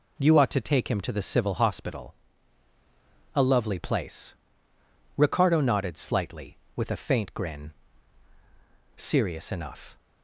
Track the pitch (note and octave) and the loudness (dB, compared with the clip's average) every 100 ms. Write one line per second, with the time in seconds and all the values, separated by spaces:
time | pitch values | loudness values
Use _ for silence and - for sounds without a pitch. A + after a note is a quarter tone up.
0 | _ - C#3+ D#3+ C3+ C#3 - C#3 - G#2+ | _ 0 4 6 6 0 2 0 2 -4
1 | A2 G2+ - C3 G2+ F#2 A2+ - F2+ D2 | -2 -2 0 0 0 0 0 0 -8 -10
2 | A#1+ - _ _ _ _ _ _ _ _ | -14 -18 _ _ _ _ _ _ _ _
3 | _ _ _ - C3 C3 G#2+ F#2 - G#2+ | _ _ _ 0 2 2 2 -4 -2 -2
4 | - - - - _ _ _ _ _ _ | -2 -8 -10 -14 _ _ _ _ _ _
5 | _ - D3 - F#3 E3 C3 G#2 F2+ E2+ | _ 0 2 4 4 4 2 0 -2 -6
6 | - G#2 E2+ D#2 C#2 - _ - A#2 A#2+ | 0 0 -2 -10 -14 -18 _ -6 -4 -4
7 | - B2 G2+ - F2 D2+ D2 - _ - | 0 0 0 -6 -6 -6 -12 -16 _ -20
8 | _ - - - _ - _ _ _ - | _ -20 -20 -20 _ -20 _ _ _ -4
9 | - C#3+ G2+ D#2+ - F#2 D2 - - - | 0 2 0 -4 -4 -4 -6 -10 -18 -20
10 | _ _ | _ _